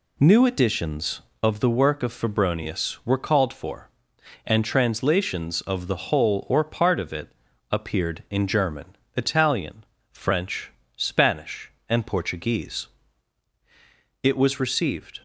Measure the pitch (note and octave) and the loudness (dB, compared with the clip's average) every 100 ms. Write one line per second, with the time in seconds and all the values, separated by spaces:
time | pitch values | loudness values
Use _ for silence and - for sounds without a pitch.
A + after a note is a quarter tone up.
0 | _ _ D3 A3 B3+ B3 A#2 - D#2+ D2+ | _ _ 6 8 6 4 0 2 -4 -4
1 | - - _ _ A2 G#2 B2 A#2 C#3 C#3+ | -8 -10 _ _ -2 2 0 4 2 2
2 | A#2+ - A2+ G#2 F#2 E2 D#2 D#2+ - - | -6 -4 -2 2 2 0 -6 -6 -8 -8
3 | A2 C3 - D3+ B2+ - D#2 - - _ | -2 -2 2 2 2 -2 -8 -8 -14 _
4 | _ _ - - - A2 G#2+ C3+ B2 A2 | _ _ -20 -18 0 0 2 2 2 0
5 | C3+ F3 - F2 E2 E2 - F#2+ F2+ F2+ | 2 2 0 -4 -4 -6 -4 -4 -2 -6
6 | - D3 A#2 G2+ - C#3 D3+ - F3 D3 | 0 2 2 0 0 0 0 0 2 2
7 | F2+ D2+ - _ _ _ _ G#2+ - G2+ | -4 -8 -10 _ _ _ _ -4 0 0
8 | E2+ E2 - G2+ G2 G#2+ F#2 D2+ - _ | 0 -4 -4 -2 2 2 0 -4 -12 _
9 | _ - A2+ D#3+ D#3 A#2 D#2 - _ _ | _ -6 -2 0 2 0 -4 -12 _ _
10 | _ - - F#2 G2 - - _ _ - | _ -6 -2 -2 -2 -8 -10 _ _ -10
11 | - - C3+ D#2+ - - - _ _ A#2 | -4 2 2 0 -10 -16 -18 _ _ -2
12 | A2 F#2+ - F2 A#2 A2 D2 - - _ | 0 -4 -4 -6 -4 -4 -4 -10 -12 _
13 | _ _ _ _ _ _ _ _ _ _ | _ _ _ _ _ _ _ _ _ _
14 | _ _ C3+ C3 C3+ - C3 - E3 E2 | _ _ 0 2 0 2 -4 -2 -2 -4
15 | - - | -10 -20